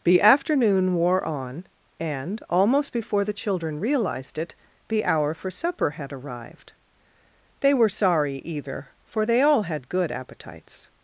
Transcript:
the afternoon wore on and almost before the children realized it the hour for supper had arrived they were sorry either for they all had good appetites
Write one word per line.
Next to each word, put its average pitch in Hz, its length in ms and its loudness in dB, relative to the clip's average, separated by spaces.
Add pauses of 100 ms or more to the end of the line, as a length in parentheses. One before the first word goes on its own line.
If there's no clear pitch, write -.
the 175 180 6
afternoon 208 720 4
wore 175 300 2
on 139 400 -6 (340)
and 160 500 -6
almost 226 440 2
before 214 320 0
the 202 80 -4
children 165 460 -4
realized 180 580 -2
it 160 180 -6 (320)
the - 180 -2
hour 156 280 2
for 185 180 -6
supper 202 400 -2
had 139 200 -8
arrived 127 640 -12 (840)
they 277 140 4
were 240 160 4
sorry 156 500 0
either 143 520 -6 (140)
for 214 220 -2
they 233 160 2
all 277 220 4
had 156 240 -4
good 180 220 0
appetites - 800 -12 (140)